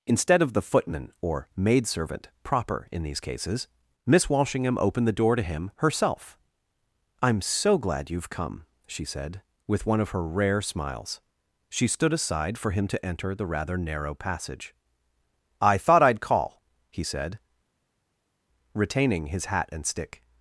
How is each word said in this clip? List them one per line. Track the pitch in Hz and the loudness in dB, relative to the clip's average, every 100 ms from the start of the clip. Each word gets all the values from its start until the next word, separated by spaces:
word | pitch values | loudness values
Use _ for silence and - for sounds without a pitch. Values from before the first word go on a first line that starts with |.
| - | 2
Instead | - - 180 | 2 6 6
of | 151 | 6
the | 104 | 2
footman | - 135 - 78 60 _ | 4 2 2 -6 -8 _
or | 87 73 - | -2 -2 -4
maidservant | - 98 127 113 - 78 - - _ | 0 4 4 2 -4 -4 -6 -10 _
proper | - 127 - 73 - | -2 -2 -2 -6 -4
in | 87 | -6
these | 78 71 | -4 -6
cases, | - 60 - 110 - _ _ _ - | -8 -6 -4 -6 -6 _ _ _ 4
Miss | 170 - | 4 6
Walshingham | 139 139 131 127 123 | 2 2 0 0 2
opened | 101 127 113 | 0 2 2
the | 101 | 4
door | 113 120 | 2 2
to | |
him | 95 78 92 _ | 0 -4 -6 _
herself. | 160 - 190 - - - _ _ _ _ _ _ _ _ | -2 2 -2 -2 -10 -20 _ _ _ _ _ _ _ _
"I'm | 127 107 | 0 2
so | - - 202 196 | -2 0 2 2
glad | 98 71 71 | 0 -4 -4
you've | 85 - | -6 -6
come," | - 80 50 - _ _ | -6 -6 -8 -18 _ _
she | - | -10
said, | 73 69 73 95 _ _ - | -8 -8 -10 -12 _ _ -2
with | 104 107 | -2 2
one | 110 | 0
of | 107 | 0
her | 95 82 | -2 -2
rare | 87 101 101 | 0 2 0
smiles. | 101 87 71 62 - - _ _ _ _ _ | -2 -6 -6 -8 -10 -12 _ _ _ _ _
She | - 117 | -2 -2
stood | - 160 | 2 0
aside | 160 - 78 80 117 | 0 -2 -2 -2 -4
for | 110 | -2
him | 98 98 | -2 -2
to | - 92 | -4 -6
enter | 85 95 98 | -6 -6 -6
the | 92 | -4
rather | 78 80 90 | -4 -4 -4
narrow | 82 76 73 73 | -4 -4 -6 -6
passage. | 95 85 - 65 - _ _ _ _ _ _ _ _ _ | -6 -8 -8 -12 -14 _ _ _ _ _ _ _ _ _
"I | 101 101 | 2 4
thought | - 170 | 6 8
I'd | 139 110 | 8 4
call," | - 113 65 _ _ _ _ | 0 0 0 _ _ _ _
he | - | -8
said, | 82 69 78 110 _ _ _ _ _ _ _ _ _ _ _ _ _ | -6 -4 -6 -10 _ _ _ _ _ _ _ _ _ _ _ _ _
retaining | 104 104 135 139 87 73 | -2 0 2 2 2 -2
his | 90 - | -6 -2
hat | 95 - | -2 -2
and | 80 | -6
stick. | - - 78 - _ _ | -6 -6 -10 -14 _ _